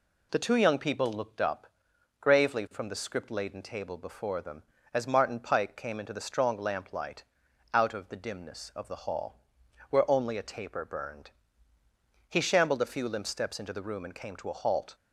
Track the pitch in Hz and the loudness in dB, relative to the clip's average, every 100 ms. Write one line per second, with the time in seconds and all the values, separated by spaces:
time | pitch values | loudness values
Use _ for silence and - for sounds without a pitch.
0 | _ _ _ - - 240 190 139 151 120 | _ _ _ -2 2 6 6 6 0 0
1 | 127 104 104 - 90 - - _ _ _ | 0 0 -8 0 0 0 -10 _ _ _
2 | _ _ 143 143 143 117 101 - 110 95 | _ _ 8 8 8 0 -6 -6 -6 -6
3 | - 127 - 107 98 95 - 107 95 87 | -4 -4 -2 -4 -4 -8 -10 -8 -8 -10
4 | 85 - 107 90 82 76 _ _ _ 120 | -10 -8 -4 -4 -6 -14 _ _ _ -4
5 | 120 131 127 120 - 123 101 - 123 107 | 2 4 4 0 0 2 2 -6 -8 -8
6 | 104 104 - - 127 104 104 98 92 87 | -8 -8 -4 2 2 2 -2 -4 -6 -8
7 | 73 76 _ _ _ _ _ 117 113 104 | -8 -10 _ _ _ _ _ 2 4 0
8 | 90 101 113 92 82 - - - - 87 | -8 -8 -8 -8 -12 -14 -12 -12 -10 -8
9 | - 82 - - _ _ _ _ - 139 | -4 -4 -6 -12 _ _ _ _ 2 4
10 | 135 135 120 110 - - 95 92 80 78 | 6 4 2 -4 -6 -10 -8 -8 -6 -6
11 | 71 73 - _ _ _ _ _ _ _ | -6 -10 -20 _ _ _ _ _ _ _
12 | _ _ _ 175 - 185 160 135 120 143 | _ _ _ -2 4 4 6 4 0 -2
13 | 120 107 98 - 110 - 101 101 98 101 | -4 -4 -6 -4 -4 -4 -8 -8 -6 -6
14 | 87 - 110 90 95 - 117 92 - - | -8 -10 -12 -8 -8 -2 0 0 -2 -20
15 | _ | _